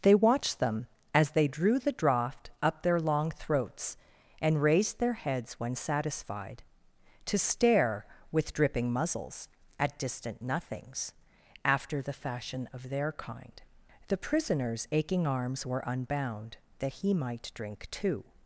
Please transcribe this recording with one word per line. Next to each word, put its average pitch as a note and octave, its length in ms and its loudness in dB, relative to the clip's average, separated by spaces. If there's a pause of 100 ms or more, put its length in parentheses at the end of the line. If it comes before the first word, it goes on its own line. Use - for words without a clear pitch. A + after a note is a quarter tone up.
They G3 120 10
watched A3 440 4
them A#2 280 -2 (260)
as D3+ 180 4
they D#3 160 4
drew F3+ 300 2
the C#4 140 0
draught B2+ 580 0 (120)
up - 240 0
their F3 160 4
long D#3 300 2
throats - 680 -4 (420)
and D#3 220 2
raised D#3+ 380 4
their A#3+ 140 0
heads C3 440 -4
when B2 180 -4
satisfied, A2+ 880 -4 (640)
to G3+ 120 0
stare, D3 680 2 (260)
with D#3 220 0
dripping B2 380 2
muzzles, A#2+ 560 -4 (300)
at D3 200 -2
distant A#2+ 420 -6
nothings, B2+ 760 -6 (520)
after C#3 340 0
the C3+ 120 -6
fashion B2+ 600 -8
of B2+ 180 -12
their C#3+ 220 -2
kind. - 500 -12 (460)
The F#3+ 100 0
prisoner's C3+ 720 0
aching D#3+ 340 2
arms C3 400 -2
were B2+ 200 -2
unbound B2 680 -4 (220)
that C3+ 160 -4
he G3 220 0
might B2 420 -2
drink G#2 340 -10
too. - 380 -2 (180)